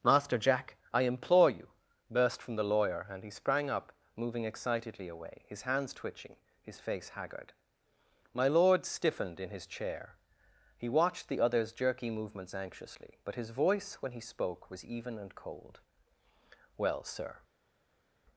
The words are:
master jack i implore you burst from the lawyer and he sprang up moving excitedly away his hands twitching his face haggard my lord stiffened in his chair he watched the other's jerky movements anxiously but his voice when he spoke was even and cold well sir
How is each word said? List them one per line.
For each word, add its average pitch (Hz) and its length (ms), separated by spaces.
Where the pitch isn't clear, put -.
master 131 360
jack 127 380
i 123 120
implore 139 480
you 90 160
burst 123 320
from 117 140
the 107 80
lawyer 101 440
and 98 160
he 107 60
sprang 143 400
up 107 220
moving 117 280
excitedly 110 640
away 82 400
his 104 140
hands 135 320
twitching - 440
his - 200
face 98 300
haggard - 440
my 127 140
lord 170 360
stiffened 98 560
in 95 120
his 98 160
chair - 480
he 120 140
watched 165 400
the 143 100
other's 117 320
jerky 127 380
movements 107 460
anxiously - 680
but - 120
his 113 160
voice 170 480
when 127 140
he 117 80
spoke - 500
was 92 120
even 117 360
and 98 160
cold - 460
well 87 260
sir - 340